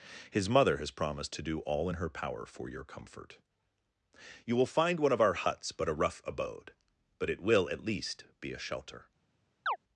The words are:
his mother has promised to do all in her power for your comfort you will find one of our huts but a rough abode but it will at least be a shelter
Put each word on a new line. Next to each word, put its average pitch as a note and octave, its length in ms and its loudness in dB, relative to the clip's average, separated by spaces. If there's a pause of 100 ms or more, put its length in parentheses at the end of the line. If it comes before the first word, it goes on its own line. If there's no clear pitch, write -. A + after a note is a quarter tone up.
(280)
his G2 200 0
mother A2+ 280 6
has D2 140 -6
promised D2 420 -4
to - 80 -8
do D#2 180 -2
all D2+ 300 -2
in F2 80 -2
her E2+ 160 -4
power B1 360 -6
for - 240 -12
your B1+ 140 -10
comfort - 560 -16 (1040)
you A#2 100 0
will B2+ 100 6
find E3+ 340 2
one C#3+ 140 6
of A2 80 4
our G2 140 8
huts - 360 -2
but - 180 -2
a D#2 40 0
rough E2 320 0
abode A#1+ 460 -6 (480)
but D#2 100 -2
it D#2 120 -4
will F#2+ 280 4
at D2 140 -6
least - 420 -6 (160)
be C2+ 100 -8
a B1+ 80 -10
shelter - 480 -10 (880)